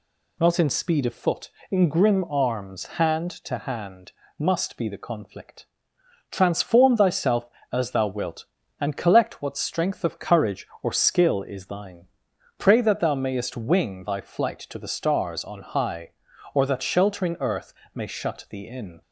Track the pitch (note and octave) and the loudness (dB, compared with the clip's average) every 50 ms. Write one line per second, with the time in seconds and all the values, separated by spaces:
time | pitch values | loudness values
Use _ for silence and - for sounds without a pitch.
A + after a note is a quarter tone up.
0 | _ _ _ _ _ _ _ _ D#3+ E3+ E3+ - E3 C#3+ - - - - E3 D3+ | _ _ _ _ _ _ _ _ 2 4 4 4 2 2 0 -2 0 0 0 2
1 | B2 A#2+ - - - E3 B2+ - - - _ _ - _ G3 F#3 F3+ D3+ D#3+ E3 | 2 0 -4 0 -2 -2 -2 -2 -8 -20 _ _ -8 _ 2 4 4 4 4 4
2 | G3+ A3 G3+ F#3+ F3 - D3 C#3+ C3+ B2 A#2 G#2 G2 F#2+ F#2+ F#2 - - - - | 4 4 4 2 0 -2 0 0 0 0 0 -4 -6 -10 -12 -12 -12 -12 -2 0
3 | E3 D#3+ D#3+ D#3+ E3+ F3 - - _ - C3+ A2 - - B2 A2+ G#2 G2 F#2+ F#2 | 0 0 2 -2 -4 -6 -8 -12 _ -8 -8 -6 -4 -6 -6 -6 -6 -10 -12 -16
4 | F#2 - _ _ _ _ _ - D3 F3+ F#3 - - - - - A#2+ G#2 G2 - | -20 -20 _ _ _ _ _ -2 0 0 0 0 -2 -10 -6 -6 -4 -4 -4 -8
5 | - - A2+ G#2+ F#2+ _ - - - - _ - - _ _ _ _ _ _ _ | -8 -8 -8 -8 -8 _ -14 -16 -16 -16 _ -20 -20 _ _ _ _ _ _ _
6 | _ _ _ _ _ _ - - F#3+ F3+ E3 - - - - A#3+ C4 C4+ B3 G#3+ | _ _ _ _ _ _ 0 2 2 2 2 -2 -2 4 6 6 6 6 6 4
7 | G3+ F#3 - - - C3+ A#2+ A#2+ - _ _ _ - _ - B2+ B2+ - - A#2 | 4 4 2 0 0 0 0 0 -2 _ _ _ -14 _ -2 -2 -2 0 0 0
8 | G#2+ G2+ F#2+ G#2 G2 F2 - - - _ _ _ _ _ _ _ D3 D3+ C#3+ - | 0 0 -2 -4 -4 -4 -6 -12 -20 _ _ _ _ _ _ _ -2 -2 -2 0
9 | - F3 F#3 A#3 - - - - - C#3 C#3 - - - - - E3 F#3+ F#3+ - | 2 6 6 6 4 4 -8 -8 -8 -6 -6 -6 -8 -4 -2 -2 -2 -2 -2 -2
10 | - D#3+ - _ - - F3 E3 B2+ G#2 G2 - - _ - - - A#2+ - - | -4 -4 -4 _ 2 4 4 4 4 2 -2 -6 -12 _ -18 -6 -4 -4 -2 0
11 | - - - F3 F3 D#3 A2+ G2 G2 - G2+ G2 F#2 - G2 G2+ G#2 F#2+ F2+ F2 | -2 0 2 4 2 4 2 -2 -4 -6 -10 -12 -10 -10 -10 -10 -10 -14 -16 -18
12 | - _ _ _ _ _ _ _ _ _ _ _ - F#3+ G#3+ B3 A3+ A3 G3 - | -20 _ _ _ _ _ _ _ _ _ _ _ 4 4 4 6 4 2 0 2
13 | F3+ D#3+ C#3+ C3+ C3 C3 C3 B2 A#2+ - - B2 A2+ A#2 E3+ F#3+ D3 G#2 F#2+ F#2 | 0 0 0 0 -2 -2 -2 -2 -4 -4 -8 -8 0 0 2 2 2 -2 -6 -8
14 | G2 G#2+ G2 G2 - - - - - B2+ - - - _ - G2+ G2+ G2+ - - | -6 -4 -6 -6 -6 -10 -4 -4 -4 -4 -4 -8 -16 _ -12 -10 -8 -8 -10 -2
15 | - D#3 D3 B2 F#2+ F2 E2+ E2 - F2+ G#2 G2+ - - - C#3+ B2 G#2 F2 E2+ | 0 0 0 2 0 -2 -4 -8 -8 -10 -12 -12 -14 -4 -2 -2 -2 -2 -4 -6
16 | E2+ - _ _ _ _ - - - - _ C#3 C3+ C3 C3+ - - - - F3+ | -10 -14 _ _ _ _ -20 -20 -20 -2 _ 0 2 2 0 -4 -4 0 2 2
17 | F#3+ G#3 G3 - F#3+ E3+ E3+ - C#3 A#2 G#2 F#2 - - _ _ - - _ - | 2 2 0 -2 -4 -4 -2 -2 -2 -2 -2 -4 -6 -10 _ _ -20 -14 _ -8
18 | A2 G2+ - - - B2 - - - _ - G2+ G2 F2+ B2 C3 A2 F2+ E2+ D#2+ | -8 -8 -8 -6 -6 -6 -6 -6 -14 _ -10 -10 -10 -10 -10 -10 -10 -10 -12 -16
19 | _ _ | _ _